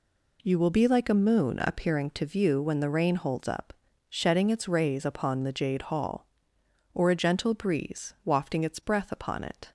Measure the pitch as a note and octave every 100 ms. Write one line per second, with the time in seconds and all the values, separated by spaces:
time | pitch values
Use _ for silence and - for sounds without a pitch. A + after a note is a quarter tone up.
0 | _ _ _ _ F#3+ F3 F3 G#3+ A#3+ B3
1 | A#3+ G#3 G3+ A3+ C3 - - - F3 D3+
2 | C#3+ - D3+ F#3+ F#3+ C#3 D3+ D3 D3 D#3
3 | F3 F3+ C#3+ B2+ - - - - _ _
4 | _ - F3+ E3+ G3+ A3+ - E3+ D#3 C3+
5 | D3 - C#3+ C3 C3 C3+ C#3 C3+ - D#3
6 | A#2 - _ _ _ _ _ _ _ -
7 | F3 F3 E3+ F3+ A3+ A3 G3 D#3 - -
8 | - _ - C#3+ - E3 D#3+ - - G#3
9 | F#3 - - - - - -